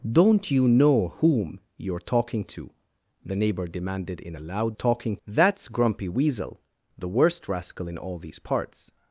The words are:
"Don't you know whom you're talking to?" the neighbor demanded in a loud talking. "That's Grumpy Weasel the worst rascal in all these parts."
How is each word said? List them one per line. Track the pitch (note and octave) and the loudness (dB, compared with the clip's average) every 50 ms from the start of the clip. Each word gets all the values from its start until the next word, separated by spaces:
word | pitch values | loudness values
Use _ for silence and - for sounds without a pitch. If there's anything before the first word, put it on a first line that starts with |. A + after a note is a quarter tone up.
| - A2+ | -4 2
"Don't | A#2 D#3 F#3 A3 A3 G3 - - | 4 6 6 6 6 4 2 2
you | C#3 C3 B2+ | 2 4 6
know | B2 A#2+ B2 C#3+ D3+ C#3 A#2 F#2 E2+ - | 6 6 6 6 6 4 4 2 0 -2
whom | - - E3 D3+ A#2 F#2+ D#2 - - _ _ _ | 2 2 4 4 2 0 -4 -8 -14 _ _ _
you're | - F#2 F#2+ F2+ F2 | -8 -6 -4 -4 -6
talking | _ - B2+ A#2+ A#2+ - - A2 G2 | _ 0 0 0 0 0 -4 -6 -6
to?" | - - - C#2 - _ _ _ _ _ _ _ _ _ _ _ | -6 -10 -12 -12 -12 _ _ _ _ _ _ _ _ _ _ _
the | - G2 | -4 0
neighbor | G2 G#2+ G#2+ G2 F2 F2+ | 0 0 0 0 -2 -4
demanded | E2+ F2 F2+ F2+ F#2 F#2+ F#2+ F#2 F2+ F2+ E2 | -6 -6 -6 -4 -4 -4 -4 -4 -6 -8 -8
in | E2+ F2 E2 | -10 -12 -12
a | D2+ | -10
loud | D#2 D#2+ F#2 G#2 A2+ A2+ | -10 -6 -4 -2 -2 -4
talking. | A2 - - B2 A#2+ - - A#2+ G#2 - _ | -4 0 0 0 0 0 -2 -6 -6 -6 _
"That's | - G2+ C3+ E3+ G3+ - - - - | -4 0 2 2 2 0 -4 -14 -8
Grumpy | G#2 A#2 A#2+ A#2 G#2 - G2+ F2+ | -2 0 2 2 0 -2 -6 -4
Weasel | F2 A#2+ D3 D#3 B2+ G#2+ D#2+ B1 - _ _ _ _ _ _ _ _ - | -2 0 0 0 0 -2 -6 -8 -10 _ _ _ _ _ _ _ _ -10
the | F#2 F2+ | -8 -2
worst | F#2 A#2 D3+ E3+ E3 - - - | 2 2 2 2 2 -2 -6 -6
rascal | F#2+ F2+ F2+ - - - F2+ F2 | -6 -6 -6 -10 -8 -8 -8 -6
in | F2 | -6
all | - - F#2 F2+ E2 | -8 -6 -8 -8 -8
these | E2 D#2+ - - | -10 -12 -14 -14
parts." | _ - C3+ A2+ C#2+ - - - - - _ _ _ _ | _ -4 -4 -2 -4 -6 -12 -18 -18 -18 _ _ _ _